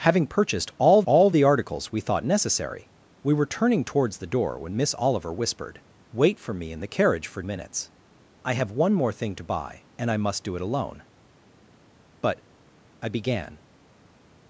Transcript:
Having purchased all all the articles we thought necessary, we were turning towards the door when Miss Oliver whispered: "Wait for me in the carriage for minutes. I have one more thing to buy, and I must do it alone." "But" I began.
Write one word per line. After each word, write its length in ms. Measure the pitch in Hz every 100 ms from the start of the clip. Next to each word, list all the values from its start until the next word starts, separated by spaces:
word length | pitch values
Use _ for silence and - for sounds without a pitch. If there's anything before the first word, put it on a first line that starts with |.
Having 260 | 165 180 143
purchased 440 | - 208 92 - -
all 240 | 139 208 180
all 260 | 147 196
the 120 | 165
articles 480 | 139 139 - 73 -
we 100 | 110
thought 220 | - 92
necessary, 680 | 107 208 - - 69 - - _ _ _
we 100 | 139
were 140 | 147 147
turning 360 | - 240 214
towards 360 | 120 143 123 -
the 80 | 87
door 320 | 127 90 62
when 180 | 78 107
Miss 160 | 143
Oliver 400 | - 131 110 82
whispered: 480 | 87 117 - 65 - _ - _
"Wait 280 | 110 160 208
for 140 | -
me 180 | 92 82
in 100 | 80
the 140 | 98
carriage 320 | - 196 85 -
for 140 | -
minutes. 460 | 90 98 - - - _ _ _ _ _
I 100 | 131
have 160 | 131 113
one 240 | 113 180
more 180 | 202 123
thing 220 | - 113
to 100 | 92
buy, 420 | 82 87 67 - _ -
and 140 | 120
I 60 | 107
must 260 | 104 101
do 100 | 104
it 80 | 90
alone." 440 | 92 135 78 78 - _ _ _ _ _ _ _ _ _ _ _
"But" 240 | 120 - _ _ _ _ _ _
I 60 | 113
began. 520 | 110 113 113 - 78 _ _ _ _ _ _ _ _